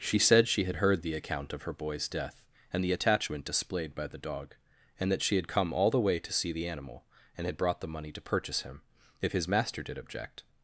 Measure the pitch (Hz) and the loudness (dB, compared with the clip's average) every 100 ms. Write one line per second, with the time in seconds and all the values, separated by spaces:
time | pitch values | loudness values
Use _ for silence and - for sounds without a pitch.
0 | - 104 - 117 117 - 92 87 98 95 | 2 4 8 8 8 2 0 2 4 4
1 | 82 78 - 71 71 - - 73 76 76 | 0 -6 -4 -4 -4 -6 -6 -6 -6 -4
2 | - 80 69 - _ _ _ 92 92 90 | -4 -4 -6 -10 _ _ _ -2 0 2
3 | - - - 73 67 - - 90 80 71 | 2 2 0 -6 -4 -4 -2 -4 -4 -6
4 | 73 73 76 69 71 - _ _ _ - | -8 -8 -8 -8 -10 -18 _ _ _ -4
5 | 95 92 - 98 85 - 87 73 104 127 | 0 2 2 0 2 0 0 2 4 4
6 | 101 85 - - 87 80 85 78 67 60 | 2 0 -2 -4 -2 -4 -4 -6 -8 -14
7 | _ _ _ - 87 82 90 87 82 80 | _ _ _ -4 -4 2 0 0 -4 -6
8 | 76 - - 98 - - 69 69 _ _ | -8 -12 -2 -2 0 -6 -6 -14 _ _
9 | - _ 95 95 82 101 117 - - 67 | -20 _ 0 0 2 2 2 -6 -8 -8
10 | - - - - _ _ | -8 -8 -8 -14 _ _